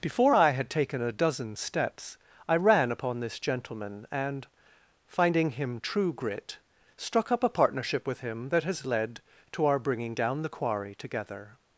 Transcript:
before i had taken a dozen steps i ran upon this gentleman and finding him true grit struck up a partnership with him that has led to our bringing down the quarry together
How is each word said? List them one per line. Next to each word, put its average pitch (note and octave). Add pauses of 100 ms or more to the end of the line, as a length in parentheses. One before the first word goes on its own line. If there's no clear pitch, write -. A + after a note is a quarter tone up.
before B3+
i E3+
had C3
taken C#3+
a A#2+
dozen B2
steps - (300)
i E3
ran F3
upon A#2+
this A#2
gentleman A2
and C#3 (640)
finding E3
him B2
true F#3+
grit G#2 (360)
struck -
up A#3+
a A#3
partnership C3
with B2+
him A#2
that E3
has E3
led A#2 (320)
to D#3+
our C#3+
bringing A#2
down B2
the D#3
quarry G2+
together G#2 (180)